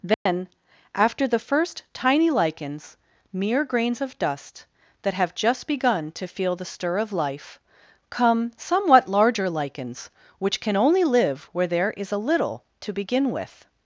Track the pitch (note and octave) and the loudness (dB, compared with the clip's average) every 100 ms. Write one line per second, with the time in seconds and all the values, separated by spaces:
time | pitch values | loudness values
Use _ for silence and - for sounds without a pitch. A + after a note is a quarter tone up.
0 | F3 G#3+ G3 F3+ F#3 _ _ _ _ - | 0 0 0 -2 -6 _ _ _ _ 0
1 | A3+ - C4+ A3+ - C#4+ E4+ - _ - | 0 2 0 0 0 0 0 -6 _ -2
2 | B3+ D4 E4 C4 D#3+ - C#3+ D3 - _ | 2 4 4 2 0 -2 -10 -10 -14 _
3 | _ _ _ F#3 G3+ B3 C#4+ A#3+ A#3+ A#3+ | _ _ _ -4 0 0 0 0 0 -2
4 | C4+ - E3 C#3+ - - - _ _ _ | -6 -2 -2 -2 -10 -20 -20 _ _ _
5 | G3+ F#3 F3 - G#3+ C4 - C#4+ B3+ F#3+ | -4 0 -2 0 0 0 -4 0 0 0
6 | D3+ - F#3 - F#3 F3+ F3+ - F3 F3+ | -4 -8 -10 -4 -2 -2 -8 -6 -2 -2
7 | G#3+ F#3+ D3 C#3+ - - _ _ _ _ | -2 -2 -2 -4 -14 -20 _ _ _ _
8 | _ - A#3+ A#3 A#3 - - F#4 G4 C4 | _ 2 2 2 -2 -8 -2 0 6 6
9 | - G3 A3 A3 F#3+ D#3 C#3+ - B2 B2+ | 6 2 2 2 -4 -4 -6 -8 -10 -10
10 | - _ _ _ G3 - A3 G3 B3+ F#4 | -16 _ _ _ -4 -2 -2 2 4 4
11 | E4 B3 F3 C3+ - F3 F3+ E3+ G3 - | 4 2 2 -2 -8 -4 -2 0 -2 -4
12 | G3 G3+ A3+ E4 C3+ A2 _ _ - F#3+ | -6 -4 0 0 -2 -6 _ _ -8 -8
13 | G3 B3 C4+ C#3 F#2 - _ _ | -2 0 0 -2 -6 -14 _ _